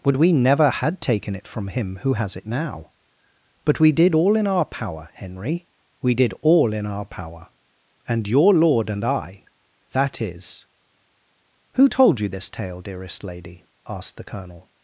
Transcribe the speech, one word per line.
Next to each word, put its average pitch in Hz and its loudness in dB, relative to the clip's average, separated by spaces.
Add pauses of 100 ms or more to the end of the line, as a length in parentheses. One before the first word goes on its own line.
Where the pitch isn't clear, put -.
Would 139 2
we 160 4
never 139 4
had 156 -4
taken 104 -2
it - -12
from 104 -6
him 92 -4
who 135 0
has 104 -4
it - -12
now. 113 -6 (720)
But 147 2
we 156 6
did 165 4
all 190 4
in 214 0
our 190 2
power, 80 -8
Henry: 98 -6 (340)
we 127 0
did 120 2
all 151 4
in 104 -2
our 101 -4
power; 82 -12 (580)
and 117 -2
your 151 4
lord 147 2
and 101 -4
I 101 -4 (480)
that 135 -2
is" 90 -8 (1040)
"Who 269 6
told 185 4
you 101 0
this 95 -6
tale, 92 -6
dearest 92 -8
lady?" 90 -12 (240)
asked 92 -8
the - -12
Colonel. 90 -12 (160)